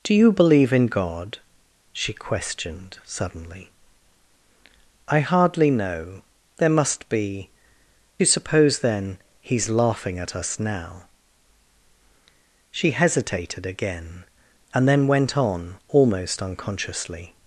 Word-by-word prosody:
"Do 215 - +1
you 225 +2 +8
believe 150 - +5
in 125 -1 +5
God?" 85 -5 -5 0.5
she - - -4
questioned 95 +3 -7
suddenly. 85 +2 -10 1.4
"I 150 - +3
hardly 175 +1 +3
know. 95 - -4 0.3
There 165 - +3
must 155 -3 +1
be" 100 -4 -4 0.7
"You - - +2
suppose, 150 -3 +4
then, 100 -6 -3 0.2
He's 115 -4 -2
laughing 110 -5 -1
at 90 - -8
us 90 -2 -4
now?" 95 -4 -7 1.7
She - - 0
hesitated 100 - -1
again 90 -3 -8 0.5
and 125 +1 +3
then 140 0 +4
went 140 -1 +2
on, 95 -8 -2
almost 110 - +2
unconsciously. 90 -2 -8
105 Hz, 105 wpm, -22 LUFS, 90-140 Hz, 1.7 s, you